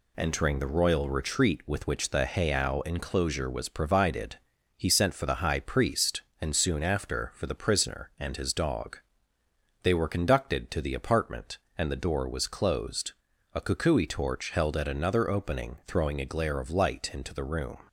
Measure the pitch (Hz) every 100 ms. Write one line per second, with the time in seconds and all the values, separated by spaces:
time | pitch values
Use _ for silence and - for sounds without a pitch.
0 | _ - 82 - 78 69 67 78 87 80
1 | 69 67 - - 127 76 - 73 - 71
2 | - 71 67 - 82 67 67 67 78 85
3 | - 98 82 69 65 62 - - 78 95
4 | 92 65 53 - _ _ _ _ 92 -
5 | 95 - 71 65 82 71 - 127 101 -
6 | - - _ _ 78 71 95 76 82 101
7 | - 60 57 - - - - 101 - -
8 | - _ 71 65 65 - 78 57 - -
9 | _ _ _ _ _ _ _ _ - 87
10 | 80 87 87 135 - 69 60 - 69 64
11 | - 113 - 60 - - _ - 78 67
12 | 90 73 65 64 - - 101 64 58 -
13 | - _ _ _ _ - - 92 165 143
14 | 76 - 67 64 - - 78 78 71 69
15 | 87 117 87 101 - 67 58 - - 90
16 | 76 71 67 78 80 69 65 87 87 -
17 | - 69 - - 69 80 64 - -